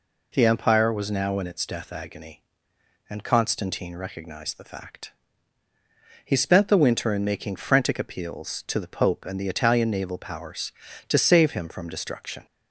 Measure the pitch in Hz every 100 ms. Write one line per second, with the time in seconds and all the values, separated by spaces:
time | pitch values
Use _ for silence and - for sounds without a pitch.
0 | _ _ _ - 113 113 - 110 113 110
1 | 104 101 98 98 90 - - 85 - 85
2 | 85 78 82 - _ _ _ _ _ _
3 | _ 104 - 120 113 - 95 - 87 87
4 | 92 - 82 76 78 - - 73 - -
5 | - _ _ _ _ _ _ _ _ _
6 | _ - _ 135 - 180 202 196 135 117
7 | 113 101 101 104 - 98 - 135 - -
8 | - - 85 80 78 - - 107 90 -
9 | 101 87 - 95 98 - 120 120 113 101
10 | 92 90 - 80 80 80 - _ - -
11 | _ 139 - 170 156 - 82 - 85 78
12 | - - - - - _ _